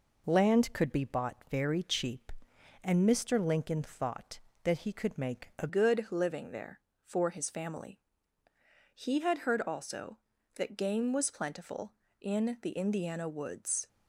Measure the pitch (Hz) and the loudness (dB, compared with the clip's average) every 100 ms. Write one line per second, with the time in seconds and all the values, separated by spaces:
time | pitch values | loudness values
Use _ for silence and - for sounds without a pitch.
0 | _ _ - 175 208 226 240 - 143 143 | _ _ 4 6 8 6 4 2 2 2
1 | 135 127 123 - - 135 143 165 185 - | 0 -2 -4 -8 -6 -2 0 0 0 -2
2 | 127 117 - - - _ - - 185 180 | -2 -6 -10 -10 -12 _ -20 -8 2 6
3 | 196 240 - 240 165 160 151 156 147 - | 6 4 2 0 2 0 0 -4 -4 -4
4 | 127 - - - - _ 165 170 214 - | -6 -6 -14 -18 -18 _ -2 0 -2 -4
5 | 208 - 131 123 - - 151 190 226 233 | -4 -2 -4 -4 -12 -8 -2 4 4 4
6 | 220 175 175 151 - 107 110 - _ _ | 0 0 0 -2 -8 -10 -10 -16 _ _
7 | _ 180 175 170 - 180 165 160 - - | _ 0 0 -2 -8 -6 -8 -8 -12 -18
8 | _ _ _ _ _ _ _ _ _ - | _ _ _ _ _ _ _ _ _ -8
9 | - 285 339 330 - 233 - 147 - - | -2 0 2 0 0 0 0 -4 -6 -10
10 | - 220 _ _ _ - - 202 196 214 | -10 -14 _ _ _ -6 -6 -2 0 2
11 | 247 269 285 - 151 151 - - 208 _ | 2 0 0 -2 -6 -6 -10 -8 -8 _
12 | _ _ 202 208 226 240 170 - 196 208 | _ _ -2 0 0 -2 -6 -2 0 0
13 | 175 165 165 151 143 87 - - - _ | -2 -4 -6 -4 -6 -8 -4 -6 -6 _